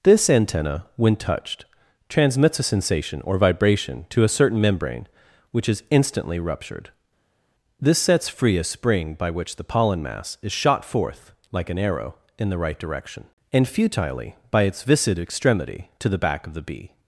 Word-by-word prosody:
This 210 -1 +8
antenna, 85 - +1
when 110 -2 +4
touched, - - -5 0.4
transmits 145 +1 +4
a 135 - -2
sensation 105 -7 -1
or 95 +1 -1
vibration 95 -6 +2
to 120 - +2
a - - +5
certain 115 -2 +3
membrane 85 - -1 0.4
which 115 0 -1
is 105 - -1
instantly 140 - +2
ruptured; 85 -1 -8 0.9
this 155 +3 +4
sets 175 -3 +3
free 115 -8 +1
a 85 - -1
spring 85 -4 -1
by 85 +2 -4
which 85 0 -7
the - - -11
pollen 110 -7 +1
mass 70 -5 -9
is - - -7
shot - - +2
forth, - - -5 0.2
like - - -5
an 90 +1 -5
arrow, 100 -3 -3 0.2
in 105 -3 -2
the 90 - -3
right 80 -3 -4
direction, - - -9 0.2
and 130 -1 +4
futilely 220 - -2 0.2
by 105 -2 +5
its 100 +3 -2
viscid 135 - +3
extremity 85 - -1
to - - -1
the - - -1
back - - -2
of 80 - -12
the 80 -1 -10
bee. - - -13
105 Hz, 170 wpm, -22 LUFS, 85-130 Hz, 0.9 s, This